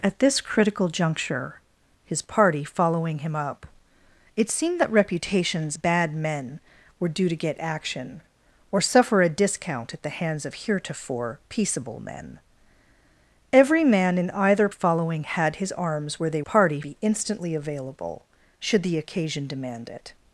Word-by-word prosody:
At 195 -1 +1
this 270 +1 +4
critical 210 -4 +2
juncture, 160 -2 -2 0.4
his 165 -2 -3
party 185 -10 +3
following 165 -1 0
him 155 +1 -5
up, 145 -4 -6 0.7
it 225 0 +1
seemed 335 +7 0
that 295 - +3
reputations 175 -5 +1
bad 170 -1 +1
men 155 -3 -5 0.4
were 175 - -1
due 180 +3 0
to 165 - -3
get 155 -3 -3
action, 160 -1 -6 0.5
or 200 0 +2
suffer 240 -3 +6
a 175 - +6
discount 165 - -2
at 160 - -14
the 150 - -5
hands 155 -2 -4
of - - -10
heretofore 135 - -5
peaceable 210 -4 -3
men. - - -14 1.1
Every 300 +5 +8
man 185 -7 +4
in 180 +1 -1
either 200 +1 +4
following 165 -5 0
had 155 -2 0
his 195 -1 -4
arms 150 -3 -4
where 160 -1 -1
they 155 -2 -2
party 160 -1 +3
be 145 -1 -13
instantly 215 -5 -1
available 135 - -8 0.4
should 220 -4 +2
the 175 -3 -1
occasion 155 -2 -4
demand 125 -4 -9
it. - - -16
165 Hz, 150 wpm, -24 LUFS, 150-200 Hz, 1.1 s, Every